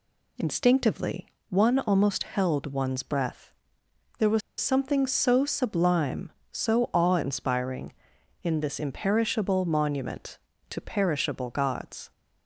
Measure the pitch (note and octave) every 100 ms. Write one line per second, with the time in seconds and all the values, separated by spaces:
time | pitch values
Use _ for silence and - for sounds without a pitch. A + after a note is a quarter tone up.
0 | _ _ _ - D#3 - A#3+ C4 A#3+ D3+
1 | A2 - - _ _ F#3 A3+ C4 - G3
2 | G#3 - - - F#3 D3 C3+ C3+ C3 C3
3 | - C#3+ B2+ - - _ _ _ _ _
4 | _ _ G#3+ G#3+ - - - C4 C4+ C#4
5 | C4 - - B3 C#4 - A#3+ E3 F3 F3
6 | C#3+ - - _ _ - - A3+ B3 E3+
7 | F3 F3+ C3+ - C3+ B2 B2+ B2+ C#3+ _
8 | _ _ _ _ F3 D#3 D3 - C#3+ -
9 | F#3+ G#3+ A3+ - F#3+ F#3 F3+ D#3 D3+ C#3+
10 | B2+ - - - _ _ _ - - -
11 | F#3+ D3 - C#3 B2 C#3+ C#3 B2 - -
12 | - _ _ _